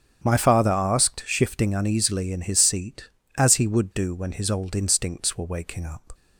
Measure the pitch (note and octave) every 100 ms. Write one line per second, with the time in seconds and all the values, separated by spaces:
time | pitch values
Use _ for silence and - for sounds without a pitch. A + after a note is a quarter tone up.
0 | _ _ A#2+ A#2 - A2+ G#2+ F#2+ F#2+ A#2+
1 | - - - - B2 - G#2+ G2 G#2 G#2+
2 | - G2 F#2 F#2 F2 F#2+ - G2 F#2+ -
3 | - _ _ - C3 - A2+ A2+ F#2+ -
4 | F#2+ F2+ F#2 F2+ G2+ G2 F#2 G2+ G2 -
5 | F2+ F2 - - E2+ F2 E2+ F2 E2 D#2+
6 | _ - _